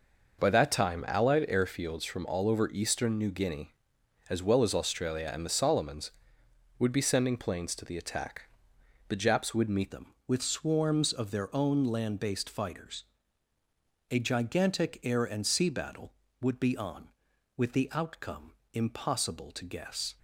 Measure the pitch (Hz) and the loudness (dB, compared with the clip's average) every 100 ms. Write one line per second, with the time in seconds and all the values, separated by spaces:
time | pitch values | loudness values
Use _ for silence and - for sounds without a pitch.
0 | _ _ _ - 101 113 151 - 95 85 | _ _ _ 0 4 6 4 2 0 0
1 | - 101 120 151 151 95 92 - 82 82 | -2 2 4 4 2 0 0 -2 -6 -6
2 | - 95 85 92 101 110 107 101 107 - | -6 -6 -4 0 2 2 2 0 -2 0
3 | 120 110 104 90 95 73 80 _ _ _ | 0 0 -2 0 -2 -2 -8 _ _ _
4 | _ _ - 92 92 127 107 90 80 - | _ _ -6 -2 4 4 6 2 -2 -4
5 | 85 80 78 - 82 - 135 143 76 73 | -4 -4 -4 -6 -2 2 2 2 0 -8
6 | - - - _ _ _ _ - 123 135 | -12 -16 -20 _ _ _ _ 0 2 2
7 | 135 131 127 120 - 90 85 - - 85 | 2 2 2 0 -2 -2 -4 -8 -6 -8
8 | - - - - - _ _ - - _ | -6 -6 -6 -12 -18 _ _ -20 -20 _
9 | - 104 110 107 - 113 110 98 95 69 | -8 0 2 2 2 0 2 2 0 -8
10 | 64 _ - 127 - - 156 156 156 151 | -16 _ -2 0 0 -2 2 2 4 2
11 | 151 - 107 104 98 139 143 143 127 113 | 2 -2 -2 -2 -2 0 2 4 2 0
12 | 110 104 110 98 - - 98 80 - - | -2 -2 -2 -4 -6 -4 -4 -6 -12 -14
13 | - _ _ _ _ _ _ _ _ _ | -14 _ _ _ _ _ _ _ _ _
14 | _ 123 120 123 117 175 190 185 160 - | _ -2 2 0 2 2 2 2 -2 -2
15 | 127 120 113 104 104 - 175 110 71 - | -2 0 0 -2 0 2 2 0 -8 -10
16 | 101 _ _ _ 123 131 127 127 98 76 | -16 _ _ _ -2 2 0 0 -6 -10
17 | - _ _ _ _ - 120 135 131 151 | -18 _ _ _ _ -2 0 0 0 -2
18 | 165 - - 76 78 _ _ 113 113 - | -4 -8 -10 -10 -14 _ _ -4 -2 -2
19 | - 127 - 82 - - 90 87 - - | -2 0 -2 -6 -12 -12 -10 -10 -8 -8
20 | - - | -8 -8